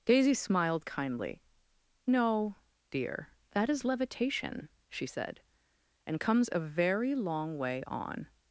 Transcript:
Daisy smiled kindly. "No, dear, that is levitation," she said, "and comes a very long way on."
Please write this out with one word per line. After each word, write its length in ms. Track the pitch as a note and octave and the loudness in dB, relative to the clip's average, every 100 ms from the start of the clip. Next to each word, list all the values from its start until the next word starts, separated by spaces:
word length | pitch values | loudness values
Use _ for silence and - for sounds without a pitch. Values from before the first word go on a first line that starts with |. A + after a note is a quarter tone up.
Daisy 280 | - C4 C4+ | 6 6 6
smiled 540 | C4+ - F#3+ E3 E3 | 2 2 2 4 0
kindly. 580 | - - C3+ A#2+ E2+ - _ _ _ _ _ _ - | -2 -4 -2 -2 -4 -8 _ _ _ _ _ _ 0
"No, 480 | B3+ A#3 A3 G#3+ G3+ _ _ _ | 2 4 2 -2 -6 _ _ _
dear, 420 | C#3 A#2+ - D#3 _ _ | -4 -4 -6 -12 _ _
that 180 | G3+ A#3 | -2 0
is 160 | D4 | 0
levitation," 840 | B3 B3+ B3+ - B3+ - - - D3 _ _ | 0 -2 -4 -2 -2 -2 -6 -10 -12 _ _
she 180 | - | -8
said, 360 | C3 - - - _ _ _ _ _ _ | -8 -6 -8 -10 _ _ _ _ _ _
"and 160 | - D#3 | -6 -2
comes 280 | - A3+ A#3+ | 2 2 2
a 80 | F3 | -2
very 540 | D#3 D3+ F3 G3 B3+ | -2 0 2 2 -2
long 440 | C#4 F#3+ D#3 D#3+ D3+ | -2 -2 -2 -4 -4
way 240 | B2+ B2+ - | -4 -4 -6
on." 420 | - - - - _ _ | -6 -6 -8 -12 _ _